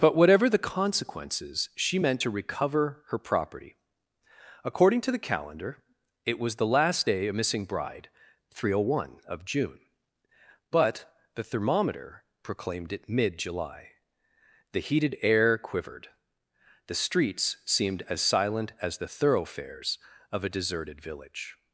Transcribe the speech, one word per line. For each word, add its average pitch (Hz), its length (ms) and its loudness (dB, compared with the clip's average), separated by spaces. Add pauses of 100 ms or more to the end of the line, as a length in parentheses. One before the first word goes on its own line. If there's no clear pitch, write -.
But 156 140 6
whatever 190 340 8
the 208 180 0
consequences - 1080 -4
she - 240 -2
meant 135 240 2
to 127 100 -2
recover 143 800 -2
her 117 100 -4
property. - 560 -2 (880)
According 190 380 6
to 254 100 -2
the - 160 -4
calendar' 80 540 -6 (420)
it 117 140 -2
was 117 180 -2
the 110 120 0
last 143 400 2
day 101 240 2
A 98 40 -4
MISSING 107 300 -2
BRIDE 78 460 -6 (440)
three 101 200 0
hundred 104 160 2
one 85 360 -4
of 87 200 -10
June, 98 340 -4 (920)
but 135 400 0 (260)
the 117 100 -6
thermometer 110 800 -2 (180)
proclaimed 87 480 -8
it - 180 -10
mid 107 300 0
July. 85 520 -8 (840)
The 92 100 -2
heated 147 380 0
air 110 360 6
quivered. 64 520 -8 (760)
The - 140 -4
streets - 640 0
seemed 95 440 0
as 87 120 -2
silent 107 600 0
as 87 160 -4
the - 180 -8
thoroughfares 73 840 -2 (320)
of 98 140 -4
a 95 80 -2
deserted 82 500 -6
village. 73 540 -12 (180)